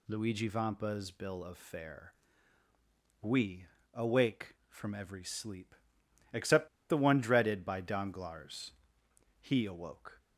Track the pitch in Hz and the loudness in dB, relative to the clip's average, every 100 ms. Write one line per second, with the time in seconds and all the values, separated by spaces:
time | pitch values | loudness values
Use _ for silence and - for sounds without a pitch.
0 | - 107 113 107 113 110 110 101 107 104 | -6 -2 -2 0 -2 0 -2 -2 -4 -4
1 | 95 87 98 92 87 87 - 87 80 71 | -8 -10 -8 -8 -10 -12 -12 -12 -10 -14
2 | - _ _ _ _ _ _ _ _ _ | -18 _ _ _ _ _ _ _ _ _
3 | _ _ 107 131 101 90 90 _ _ 120 | _ _ 0 2 2 -4 -18 _ _ -6
4 | 117 127 117 107 - _ _ - 107 101 | 2 4 4 0 -18 _ _ -10 -8 -8
5 | 92 95 87 - 110 95 90 - _ _ | -10 -12 -10 -10 -10 -12 -14 -20 _ _
6 | _ _ _ 117 - 156 - _ _ 156 | _ _ _ -6 4 4 4 _ _ 4
7 | 139 139 113 120 107 104 90 95 92 101 | 6 6 6 6 6 0 -4 -6 -2 -4
8 | 98 92 87 80 73 - - _ _ _ | -4 -6 -10 -10 -14 -14 -14 _ _ _
9 | _ _ _ _ - 135 104 87 85 - | _ _ _ _ 0 0 0 -6 -12 -12
10 | - - _ | -18 -20 _